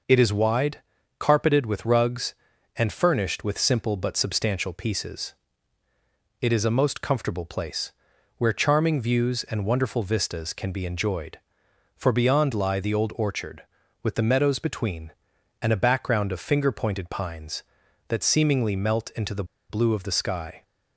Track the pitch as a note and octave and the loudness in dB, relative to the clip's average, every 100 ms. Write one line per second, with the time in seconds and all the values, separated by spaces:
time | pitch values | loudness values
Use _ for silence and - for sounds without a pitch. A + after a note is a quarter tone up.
0 | - B2+ A#2 G#2 A2 A#2 D3 - _ _ | 4 4 6 4 2 2 -2 -6 _ _
1 | _ _ - D3 D#3+ D3 A#2 G#2 A2+ A#2 | _ _ 4 4 6 2 2 -4 2 2
2 | A#2+ B2 - _ _ _ _ - A2+ - | 2 -2 -10 _ _ _ _ -2 -2 2
3 | F3 C3+ F#2 - G#2 - - A#2+ A2+ G2+ | 2 2 -2 -2 -4 -2 0 2 0 -2
4 | F#2 - G2+ - A2 F#2+ F#2+ F2 A2+ G2 | -2 -2 -4 -2 -2 -2 -4 -4 -4 -4
5 | F2+ F2 - _ _ _ _ _ _ _ | -6 -10 -12 _ _ _ _ _ _ _
6 | _ _ _ _ A#2+ A2+ A2 A#2+ C#3+ - | _ _ _ _ 0 2 2 2 0 -2
7 | - C3+ - F2+ E2+ - E2 - - _ | -4 -2 -2 -6 -6 -6 -6 -8 -10 _
8 | _ _ _ _ A#2 G#2+ - D3+ E3 D3+ | _ _ _ _ 0 2 2 4 2 0
9 | A2+ A#2+ B2 B2 - A2 G2+ B2+ B2+ A#2+ | 2 2 2 -2 -4 -2 0 0 0 -2
10 | F#2+ G#2+ - E2+ D#2+ - G2 F#2 F2+ F2 | 0 -2 0 -6 -8 -6 -4 -4 -4 -2
11 | G#2+ F2+ D2+ - _ _ _ _ _ _ | -2 -2 -6 -16 _ _ _ _ _ _
12 | C3+ A2+ A#2+ C#3+ D3 A2 F#2+ G2 G2+ G#2 | 0 4 4 4 2 2 0 0 0 0
13 | A2 - G#2 - D#2+ E2 - _ _ _ | 0 0 -2 -2 -10 -14 -20 _ _ _
14 | A2+ - A2+ C3 C#3+ C3+ D3+ - A2 E2 | -2 0 2 4 2 0 -4 -2 -4 -4
15 | D#2+ _ _ _ _ _ A2+ G#2+ A#2+ B2 | -12 _ _ _ _ _ 0 2 2 0
16 | - A2 G2+ F#2 - D3 C#3 - A2 G2 | 0 0 0 -4 0 0 0 0 -2 -2
17 | F2 - F2+ E2 D#2 - _ _ _ _ | -6 -6 -6 -8 -10 -12 _ _ _ _
18 | _ A2 - D#3 D3+ C3+ A2 G2 G#2 A2+ | _ -2 0 2 2 2 0 0 0 0
19 | - - G#2 G2+ F#2 _ _ G#2+ A#2 G#2+ | -2 -6 -4 -4 -6 _ _ 0 2 2
20 | F#2+ - - F2+ D#2+ - _ _ _ | -2 -4 -4 -6 -8 -14 _ _ _